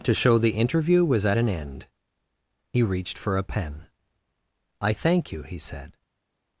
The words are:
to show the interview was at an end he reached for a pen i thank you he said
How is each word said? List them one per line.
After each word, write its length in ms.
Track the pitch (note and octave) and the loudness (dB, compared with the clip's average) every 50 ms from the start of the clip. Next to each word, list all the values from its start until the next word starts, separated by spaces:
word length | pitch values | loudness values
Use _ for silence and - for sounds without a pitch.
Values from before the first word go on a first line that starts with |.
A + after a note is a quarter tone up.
| - | 2
to 120 | - A2 | 0 0
show 240 | - - B2+ A#2 A2+ | 4 4 4 4 6
the 180 | A2+ A2+ - | 4 2 2
interview 480 | G#2+ A#2 B2 - E3 D3+ E3 F3+ F3 F3 | 2 0 2 2 0 2 4 4 4 4
was 220 | D#3 C3 G#2+ F#2+ | 4 2 2 2
at 100 | G#2 G2+ | 2 2
an 140 | A#2 A#2+ A2+ | 2 2 0
end 380 | F#2 D#2+ D2 C#2+ C2+ C2+ - _ _ _ _ _ _ _ _ _ _ _ _ _ _ _ _ _ | 0 -2 -6 -8 -10 -12 -16 _ _ _ _ _ _ _ _ _ _ _ _ _ _ _ _ _
he 120 | - B2 A#2 | 0 0 2
reached 340 | G2+ F#2+ F#2 F#2 - - - | 2 0 -2 -4 -6 -8 -6
for 180 | - G#2 F#2+ | -4 -2 -2
a 60 | F#2+ | -2
pen 460 | G2 - - G#2+ E2+ D2+ D2 D#2 E2 _ _ _ _ _ _ _ _ _ _ _ _ _ _ _ _ _ _ _ | -2 -2 -4 -4 -4 -4 -8 -12 -14 _ _ _ _ _ _ _ _ _ _ _ _ _ _ _ _ _ _ _
i 120 | G#2 G#2 | -2 -2
thank 400 | G#2+ - - D#3+ F3+ F3+ D3+ - | -2 0 0 2 2 2 0 -2
you 100 | - D#2 | -10 -10
he 160 | C#2+ C#2+ F2+ E2 | -8 -10 -10 -8
said 380 | - - - C#2+ C#2 C#2 _ _ _ _ _ _ _ _ _ _ _ _ _ _ | -8 -8 -8 -8 -10 -14 _ _ _ _ _ _ _ _ _ _ _ _ _ _